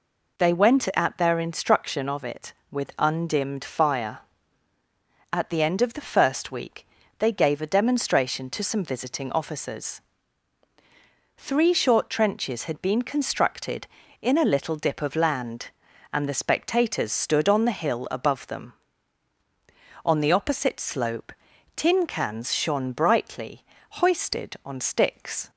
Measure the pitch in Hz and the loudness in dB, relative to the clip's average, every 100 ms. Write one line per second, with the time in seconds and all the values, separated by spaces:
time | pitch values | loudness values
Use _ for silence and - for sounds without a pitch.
0 | _ _ _ _ 175 175 208 269 - - | _ _ _ _ 2 6 6 6 2 0
1 | 170 - 170 170 165 165 - 220 - 147 | -2 0 2 2 -2 -4 2 2 2 -4
2 | 135 143 131 - - _ _ 143 139 - | -4 -4 -6 -10 -14 _ _ -6 -6 0
3 | 156 160 165 151 139 139 - - 151 135 | 0 2 0 0 -2 -6 -8 2 2 4
4 | 110 127 _ _ _ _ _ _ _ _ | -4 -8 _ _ _ _ _ _ _ _
5 | _ _ _ 180 - 165 156 190 240 285 | _ _ _ -4 -2 0 0 2 0 -2
6 | - 202 135 131 - 127 123 - _ _ | 0 4 4 2 -8 -10 -10 -16 _ _
7 | _ _ 226 202 151 147 151 190 226 247 | _ _ -2 4 2 2 2 2 2 0
8 | - 151 127 - 131 - 202 220 165 131 | 2 2 2 -4 -8 -6 -4 -4 -2 -4
9 | 127 - 135 165 - 147 - 110 - - | -6 -8 -4 -4 -4 -10 -8 -10 -10 -14
10 | _ _ _ _ _ _ _ _ _ _ | _ _ _ _ _ _ _ _ _ _
11 | _ _ _ _ - 277 339 349 - 226 | _ _ _ _ -2 2 4 4 4 4
12 | - - 214 - - 120 - 151 185 220 | 2 0 0 0 -6 -6 -6 -4 0 0
13 | 240 294 269 - 180 - - 120 - - | 0 -2 -2 0 0 0 -8 -8 -10 -20
14 | - _ 233 294 262 143 - 156 151 - | -20 _ 0 2 4 2 0 -2 -2 -2
15 | 143 156 160 135 120 117 - _ _ _ | -4 0 0 0 -6 -8 -12 _ _ _
16 | - 147 143 143 - 123 - 233 233 - | -6 -4 -2 -4 0 -2 0 0 0 0
17 | 110 - - 151 165 214 226 190 156 120 | -2 -4 0 2 4 4 2 -2 -4 -2
18 | 127 131 147 135 - 110 123 _ _ _ | -4 -2 0 -2 -6 -10 -10 _ _ _
19 | _ _ _ _ _ _ _ _ - - | _ _ _ _ _ _ _ _ -20 -6
20 | - 156 147 185 - 269 - - - 135 | 0 2 2 2 0 -2 -2 -2 -8 -4
21 | 120 117 - - _ _ _ - 330 370 | -2 -4 -10 -20 _ _ _ -2 2 2
22 | 349 - 120 110 - - - 143 131 123 | 0 -2 -4 -4 -6 -4 -2 -2 -2 2
23 | 165 226 - - 113 - _ - _ - | 4 4 0 -12 -12 -12 _ -20 _ 0
24 | 359 359 - 113 104 - 135 131 - - | 0 2 -4 -6 -6 -12 -10 -6 -4 2
25 | 208 _ - - - | 0 _ -12 -12 -12